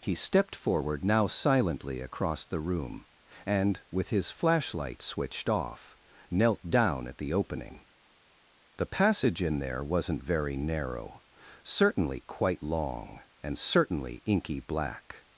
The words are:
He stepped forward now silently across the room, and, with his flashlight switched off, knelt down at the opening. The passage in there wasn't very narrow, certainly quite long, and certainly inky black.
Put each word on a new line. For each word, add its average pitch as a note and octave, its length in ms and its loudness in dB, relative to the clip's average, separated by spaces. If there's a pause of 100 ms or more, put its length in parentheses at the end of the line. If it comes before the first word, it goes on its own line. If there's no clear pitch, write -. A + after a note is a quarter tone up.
He F#2 140 0
stepped - 400 2
forward D2+ 500 0
now G#2+ 220 4
silently D#2+ 720 0
across D#2 460 -2
the F2 120 -2
room, D2+ 460 -4 (400)
and, G2 360 2 (100)
with F#2+ 180 -2
his G2+ 220 0
flashlight F2 720 -2
switched - 460 -4
off, D#2 500 -2 (340)
knelt F#2+ 380 2
down E2 380 2
at B1+ 120 -12
the C#2+ 120 -2
opening. D2+ 540 -4 (920)
The - 100 0
passage C3+ 560 2
in D2+ 160 2
there C2 240 -2
wasn't D#2 400 0
very D2 340 0
narrow, C#2 640 -4 (400)
certainly D2+ 600 2
quite F#2 440 -2
long, B1+ 580 -4 (220)
and C#2+ 160 -4
certainly C#2 680 0
inky E2 360 0
black. D2 640 -6 (140)